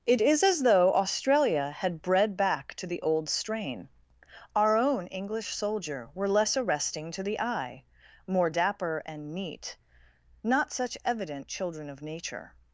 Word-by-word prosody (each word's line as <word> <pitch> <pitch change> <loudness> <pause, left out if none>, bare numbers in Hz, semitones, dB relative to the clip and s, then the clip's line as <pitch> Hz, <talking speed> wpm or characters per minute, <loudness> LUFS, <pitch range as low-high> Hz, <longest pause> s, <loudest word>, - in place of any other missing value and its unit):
It 245 +1 +5
is 295 +7 +5
as 375 -7 +5
though 190 -6 +7
Australia 195 - +3
had 165 +2 -4
bred 190 +4 +3
back 190 -8 0
to 185 - -7
the 175 0 -4
old 155 -1 0
strain. 220 - -3 0.7
Our 215 +1 +5
own 245 -4 +2
English 205 +4 -5
soldier 170 - -4
were 200 +1 -2
less 210 +4 +3
arresting 160 - -1
to 190 +3 -6
the 205 +3 -3
eye, 240 +2 -4 0.4
more 185 -3 +2
dapper 170 -1 -1
and 150 -1 -10
neat, 180 -4 -8 0.7
not 260 +6 +2
such 250 -2 -3
evident 190 - -4
children 155 -6 -6
of 140 -1 -14
nature. 155 - -9
190 Hz, 150 wpm, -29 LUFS, 160-220 Hz, 0.7 s, though